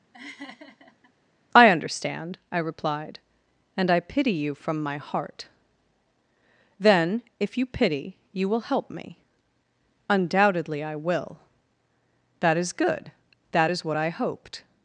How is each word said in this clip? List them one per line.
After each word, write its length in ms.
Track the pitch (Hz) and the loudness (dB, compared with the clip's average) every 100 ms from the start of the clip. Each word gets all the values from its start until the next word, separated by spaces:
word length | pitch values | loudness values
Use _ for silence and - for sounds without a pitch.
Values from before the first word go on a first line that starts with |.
| _ 240 277 - 269 - 277 _ - _ _ _ _ _ _ | _ -20 -18 -16 -18 -18 -20 _ -20 _ _ _ _ _ _
"I 140 | 240 233 | 6 8
understand," 680 | 165 - - 147 143 165 185 _ | 6 -2 -6 -6 -6 -10 -12 _
I 80 | 180 | -4
replied, 600 | 160 160 160 147 156 - _ _ _ _ _ - | -4 -4 -4 -4 -8 -18 _ _ _ _ _ -4
"and 140 | 185 | 2
I 100 | 175 | 2
pity 320 | - - 262 | 0 -2 0
you 220 | 170 147 | -2 -4
from 280 | 143 - 156 | -6 -6 -4
my 140 | 151 143 | -4 -8
heart." 520 | - 175 147 - - _ _ _ _ _ _ _ _ _ _ _ _ _ | -6 -6 -6 -14 -20 _ _ _ _ _ _ _ _ _ _ _ _ _
"Then, 460 | 196 185 165 226 _ _ | 6 6 4 -2 _ _
if 180 | 202 - | -4 -2
you 80 | 254 | -4
pity, 500 | - 208 143 185 - _ | 0 0 0 -8 -16 _
you 160 | 185 190 | -4 -2
will 220 | 226 - | -2 0
help 180 | 247 - | -4 -4
me." 300 | 165 - 175 _ _ _ _ _ _ _ _ - | -14 -14 -20 _ _ _ _ _ _ _ _ 0
"Undoubtedly 760 | 202 175 185 208 175 156 151 | 0 2 4 4 2 -4 -6
I 100 | 156 | -6
will." 460 | 156 160 165 - 156 _ _ _ _ _ _ _ _ _ _ | -6 -2 -2 -4 -16 _ _ _ _ _ _ _ _ _ _
"That 180 | 170 160 | 2 2
is 160 | 175 | -2
good; 400 | - 330 - - _ _ _ _ | 0 0 0 -8 _ _ _ _
that 220 | 170 160 | 2 2
is 160 | 175 | 0
what 120 | 160 151 | -2 -2
I 140 | 160 | -2
hoped." 540 | 170 220 - - - _ _ | -2 -4 -4 -14 -20 _ _